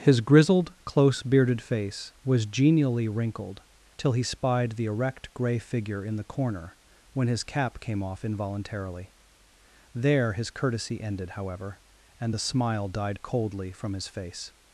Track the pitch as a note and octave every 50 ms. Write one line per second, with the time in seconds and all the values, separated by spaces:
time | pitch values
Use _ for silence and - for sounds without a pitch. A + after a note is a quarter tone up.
0 | - D3 C3+ A#2 A2 - C#3+ D#3 D3+ - F#3+ F#3 E3+ - - _ _ - - D3
1 | C#3 C#3 C3 - - B2 C3 C3+ C3 A#2+ B2+ A#2 - - B2 A2 G2+ G2 - -
2 | - - _ _ - C3 C3 A#2+ G#2+ G#2 G#2 A#2+ C3+ D3+ E3 D#3+ C#3+ C3 A#2+ A#2+
3 | A2+ A2 G2+ A2+ A#2 A2+ G#2+ - G2+ F#2+ G2 - - _ - _ _ _ _ -
4 | - C#3+ A2+ B2+ A#2+ - - - - C3 B2 B2 B2 A#2 A2 A2+ A#2 G#2+ G#2 G#2+
5 | B2+ C3 - - - - _ - B2 A#2+ A#2+ A2+ - - - A#2+ G#2 G#2+ G#2 G2+
6 | G2 G#2+ G#2+ G#2+ G#2 - - - C3+ B2 G#2 F2 E2 E2+ - _ _ _ - _
7 | _ - - C3+ B2+ A#2+ A#2+ A2 - - - D3 C3 A#2 - - - - A2 G2+
8 | G2 F#2+ F#2+ - - A2 G#2+ G2+ G#2 G2 G2+ G2+ G2 - - G2+ F#2+ F#2+ F2 F2+
9 | F#2 - _ _ _ _ _ _ _ _ _ _ _ _ _ - _ _ - A#2+
10 | A#2+ C#3+ D3 C#3 A#2+ A2+ G2+ A2+ A2+ - _ - - C3 A#2 A2 - - A#2+ -
11 | G#2+ G#2+ G2+ F#2+ F#2 F2 - G2+ G2 F#2 F2+ F#2 F#2+ G2+ G2 - _ _ - _
12 | - _ _ - A#2+ A2+ A2 A2 - - - C3 A#2+ A#2 A2+ G#2+ G2+ G2 F#2 G#2+
13 | G2+ G2+ G2+ - - - - B2 A2 G#2 F#2+ G2 F#2+ F#2 F2+ - - G#2+ G2 F#2+
14 | - - - G#2 F#2 F2 - - - - _ _ _ _